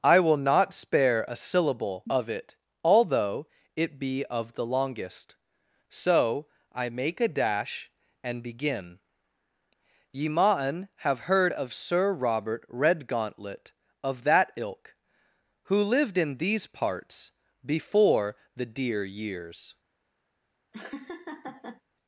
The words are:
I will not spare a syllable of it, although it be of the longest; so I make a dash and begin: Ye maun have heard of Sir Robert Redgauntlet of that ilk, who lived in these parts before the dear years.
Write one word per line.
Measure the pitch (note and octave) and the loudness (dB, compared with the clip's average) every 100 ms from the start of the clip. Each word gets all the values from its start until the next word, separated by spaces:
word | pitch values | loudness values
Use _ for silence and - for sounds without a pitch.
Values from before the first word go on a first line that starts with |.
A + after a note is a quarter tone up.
I | C#3+ F3+ | 8 6
will | E3 D3 | 6 4
not | C#3 D#3 F#3 | 4 4 4
spare | - - D#3 C3 A2+ - | -2 0 2 4 2 -2
a | |
syllable | A#2+ - F3+ D#3+ B2 G#2+ F#2 - | -6 0 2 2 0 -4 -6 -2
of | C3+ A2+ | -2 0
it, | G#2 - - _ _ | -6 -8 -20 _ _
although | D#3+ G#3+ G3 B2+ G2+ A2+ D#3 _ _ | 4 4 4 2 0 -4 -10 _ _
it | - D#3+ C#3+ | -4 -4 -4
be | C3+ C3 | -4 -4
of | C3+ A#2+ A#2 | -4 -6 -6
the | - | -6
longest; | A#2 B2+ C3+ A2 F#2 - - - _ _ _ _ _ | -2 0 -2 -4 -8 -10 -14 -20 _ _ _ _ _
so | - F3 E3 A#2 C3 D3+ _ _ | -4 2 4 4 -2 -8 _ _
I | B2 B2 | -6 -6
make | A#2+ C#3+ F3+ | -2 -4 0
a | A3+ | -2
dash | C#3 A#2 G#2 A#2+ - - _ _ _ | 0 0 0 -4 -10 -16 _ _ _
and | B2 A#2+ | -8 -8
begin: | A#2+ A#2 D3 A#2 F2 F2+ _ _ _ _ _ _ _ _ _ _ _ | -10 -6 -4 -4 -8 -18 _ _ _ _ _ _ _ _ _ _ _
Ye | C3+ D3+ | -6 -2
maun | D#3 G3 E3+ C3+ E3 G3 _ | 2 2 2 -2 -4 -12 _
have | D3+ B2+ | -2 -2
heard | A2+ F#3+ F3+ | 2 4 4
of | D3+ B2+ | 0 -6
Sir | - - F3 G3 | -4 -2 0 0
Robert | F3 B2 A2 G#2+ A#2 - | 0 0 0 -2 -8 -8
Redgauntlet | B2 D3+ F3 C3 A#2 G#2+ - G2+ G2 - _ _ _ | 0 2 2 -2 -4 -4 -6 -12 -12 -16 _ _ _
of | C3+ B2+ | -6 -2
that | C3 E3+ - | 4 4 2
ilk, | - G#2+ F#2+ - _ _ _ _ _ _ _ | -4 -8 -8 -20 _ _ _ _ _ _ _
who | _ G3+ | _ 2
lived | G3+ C4 C4 F3+ | 2 2 0 0
in | D3+ B2+ | -2 -2
these | F3+ G#3+ - | -2 -2 -4
parts | - A2 F#2 - - - _ _ _ | -4 -2 -2 -8 -10 -10 _ _ _
before | B2 D#3 - G#3 G3+ B2 G#2 - _ | -4 -4 0 4 6 4 0 -8 _
the | - | -8
dear | A#2+ A#2 B2+ G#2 | -8 -4 -2 -2
years. | G2 G2+ G#2+ F2+ E2+ E2+ - - _ _ _ _ _ _ _ _ _ A3 - C#4 - E4+ - - C4 - - A3+ _ _ | -4 -6 -6 -6 -10 -12 -14 -16 _ _ _ _ _ _ _ _ _ -18 -14 -14 -14 -14 -14 -14 -14 -16 -18 -20 _ _